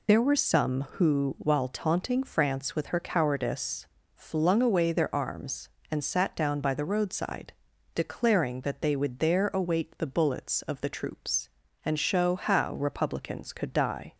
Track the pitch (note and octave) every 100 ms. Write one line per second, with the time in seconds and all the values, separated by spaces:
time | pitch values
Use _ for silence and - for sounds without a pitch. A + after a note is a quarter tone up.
0 | - G#3+ B3+ C#4+ - D#3 B2+ C3 C3+ -
1 | E3 C#3+ C#3 - D3+ D3 C3 - D#3 F3
2 | - B3+ C4+ - C#3+ C3+ - - - F3
3 | - E3+ D3+ C#3 A#2 B2 - - - _
4 | _ _ - D#3 D#3+ G#3+ B3+ F#3 E3+ E3
5 | D#3+ C#3+ - D#2+ C3 - - _ _ D3+
6 | - F#3 F#3+ - D3 D3 C#3 C3+ D3 G#3
7 | G#3 - - - - _ _ _ _ -
8 | D#3+ - A#3 G3+ B2+ B2+ C#3 C#3 D3+ C#3+
9 | C#3 B2+ D#3 F3+ G3+ F#3+ F3+ E3 E3+ -
10 | C#3+ E3+ D#3 C3 - - - C#3+ C#3 -
11 | - - - - - _ _ _ - D3+
12 | - F#3 F3+ F#3 - F3+ - C3+ C#3+ -
13 | D3 C#3 - - - - C#3+ D3+ B2+ D2
14 | -